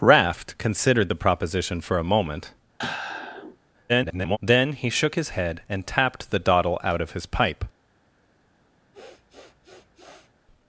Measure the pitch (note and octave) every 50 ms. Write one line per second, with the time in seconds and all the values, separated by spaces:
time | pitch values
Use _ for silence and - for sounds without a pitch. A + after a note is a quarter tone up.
0 | - A2+ C#3+ C#3+ G2 E2+ D#2+ - - - - - - A#2 G2+ - - C3+ B2+ A#2
1 | G2+ F2 F2+ E2 - G2 F2+ - - E2 F2+ F#2 F2 - F2+ E2+ - - F#2+ F2
2 | E2 F2 G2+ A2 F#2 D2+ D2+ - - - - _ _ _ _ _ - - - -
3 | - - - - - - - - - - - _ _ _ _ _ _ - A#2+ B2
4 | B2+ - F2+ F#2 F#2 E2 G2 - - F#2+ A#2+ B2 C3 D3 C#3+ - - A#2+ - -
5 | - D3+ - F3 D3+ - - G2+ F2+ E2+ E2 F2 - - G2+ G2 F2+ - - C3+
6 | C3 B2+ - - - - - F#2+ F2 F#2 F2+ F2+ E2+ F2 F2 - - F#2+ E2+ E2+
7 | E2 - - F2+ - - - - A#2+ - - _ - - _ _ _ _ _ _
8 | _ _ _ _ _ _ _ _ _ _ _ _ _ _ _ _ _ _ _ G4+
9 | - - - _ _ _ _ - - - _ _ _ F4+ F#4 - _ _ _ -
10 | - - - - _ _ _ _ _ _ _ _ _